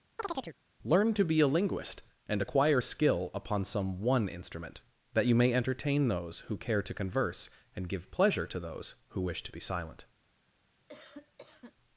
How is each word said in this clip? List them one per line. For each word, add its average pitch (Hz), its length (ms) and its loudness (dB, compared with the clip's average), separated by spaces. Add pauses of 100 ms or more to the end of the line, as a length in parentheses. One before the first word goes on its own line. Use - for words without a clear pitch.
(840)
Learn 202 300 4
to 202 100 2
be 160 160 2
a 147 60 8
linguist, 143 560 0 (260)
and 104 140 0
acquire 139 420 4
skill 95 540 2
upon 98 320 -2
some 95 380 -2
one 117 260 2
instrument, - 540 -10 (320)
that 110 100 4
you 120 100 6
may 120 200 4
entertain 131 540 0
those 85 320 -2 (100)
who 104 80 -2
care 107 240 0
to - 100 -6
converse, 98 560 -2 (260)
and 92 140 -6
give 92 220 -6
pleasure 180 360 2
to 90 140 -6
those - 360 -8 (120)
who 92 140 -4
wish 87 220 -2
to - 80 -12
be - 80 -12
silent. 85 440 -4 (1900)